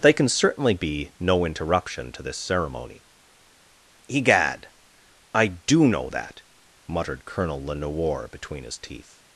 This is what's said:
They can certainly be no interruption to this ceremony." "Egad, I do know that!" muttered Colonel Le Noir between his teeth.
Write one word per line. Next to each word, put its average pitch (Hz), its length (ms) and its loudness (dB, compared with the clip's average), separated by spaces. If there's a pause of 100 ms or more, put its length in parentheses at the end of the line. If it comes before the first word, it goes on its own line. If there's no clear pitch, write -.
They 151 120 8
can 147 140 4
certainly 139 460 2
be 73 460 -4
no 90 260 4
interruption 78 680 -2
to - 100 -14
this 67 140 -8
ceremony." 71 680 -6 (1000)
"Egad, 104 600 2 (680)
I 110 140 4
do 135 400 4
know 67 220 0
that!" 60 320 -8 (460)
muttered 78 380 -6
Colonel 76 380 -4
Le 73 120 -6
Noir 73 520 -2
between - 360 -12
his 60 140 -12
teeth. - 440 -18 (140)